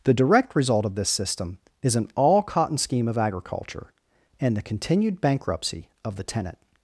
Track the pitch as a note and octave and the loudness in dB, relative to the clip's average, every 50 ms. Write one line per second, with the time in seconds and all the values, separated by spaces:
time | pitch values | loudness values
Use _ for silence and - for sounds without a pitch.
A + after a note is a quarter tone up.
0 | _ C3+ B2+ B2 C3 C3+ G3+ B3 C4 - - D#3 C3+ B2+ A#2 G#2+ G#2+ G#2+ F#2+ G#2 | _ 4 4 4 6 6 6 4 4 2 0 0 2 2 2 2 0 -2 -4 -2
1 | G2+ - - - G2 - - - F#2 F2 G#2 - _ _ _ _ - C3 A2 A#2+ | -2 -2 -2 -2 -4 -6 -6 -6 -8 -10 -10 -14 _ _ _ _ -2 0 0 0
2 | G#2 - _ - C3+ D3+ F#3 G#3 G3+ - - F3 E3 - D3+ C#3 - - C3+ B2 | -2 -2 _ 2 4 4 4 4 2 0 0 0 0 0 -2 -4 -2 -2 -2 -2
3 | A#2 A#2 A2+ A#2 A2 G#2+ F#2+ F#2 - - - - - - - - - - _ _ | 0 0 0 0 0 0 -2 -6 -10 -8 -10 -10 -10 -10 -14 -14 -14 -16 _ _
4 | _ _ _ _ _ _ _ _ C3+ B2+ A2 G#2+ - - A2 G2+ - - D#3+ G3 | _ _ _ _ _ _ _ _ 0 0 0 0 -2 -4 -6 -6 -2 0 0 2
5 | A3 A3 F#3 - - C#3+ C#3 C3+ - - F2 - - - - E2 F2 _ _ _ | 2 0 -2 0 0 0 0 0 0 -4 -4 -2 -4 -8 -8 -8 -14 _ _ _
6 | - A2+ G2+ G2 F#2+ - - A2 F#2+ F2 - _ _ _ _ _ | -10 -8 -8 -8 -10 -6 -4 -4 -6 -6 -10 _ _ _ _ _